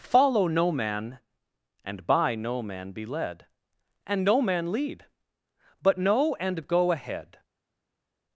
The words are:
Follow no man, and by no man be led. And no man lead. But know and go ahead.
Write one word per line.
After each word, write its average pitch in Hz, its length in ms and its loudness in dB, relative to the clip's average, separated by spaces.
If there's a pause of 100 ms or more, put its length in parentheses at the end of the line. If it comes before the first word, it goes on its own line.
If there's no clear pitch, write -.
Follow 247 460 4
no 170 240 2
man, 110 480 -4 (680)
and 92 220 -8
by 143 280 2
no 120 280 -4
man 95 300 -8
be 107 120 -10
led. 110 420 -8 (600)
And 196 180 -2
no 214 160 4
man 180 320 -2
lead. 269 320 -6 (760)
But 190 180 2
know 233 380 2
and 180 320 -6
go 175 240 2
ahead. 98 480 -8 (960)